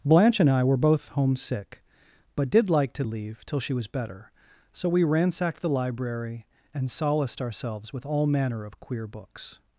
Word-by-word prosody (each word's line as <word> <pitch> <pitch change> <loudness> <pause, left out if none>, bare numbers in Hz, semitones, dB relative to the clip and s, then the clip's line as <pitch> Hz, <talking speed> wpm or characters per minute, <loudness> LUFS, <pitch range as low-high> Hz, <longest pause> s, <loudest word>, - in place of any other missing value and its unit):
Blanche 190 +10 +7
and 155 -6 +7
I 130 -1 +4
were 135 +1 +4
both 155 +2 +3
homesick, 135 -7 -2 0.5
but 140 -2 -1
did 220 - +5
like 145 -6 +3
to 140 - -3
leave 110 -1 -7
till 145 - -3
she 135 +2 -3
was 120 -4 -3
better, 110 -4 -8 0.4
so 180 - -3
we 175 0 +4
ransacked 170 +2 +1
the 170 - -1
library 120 -3 -3 0.3
and 130 -3 -3
solaced 145 -2 -1
ourselves 110 -2 -6
with 130 +1 -9
all 150 0 +1
manner 130 -6 0
of 105 0 -14
queer 115 -3 -7
books. 110 0 -14
135 Hz, 180 wpm, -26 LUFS, 115-150 Hz, 0.5 s, Blanche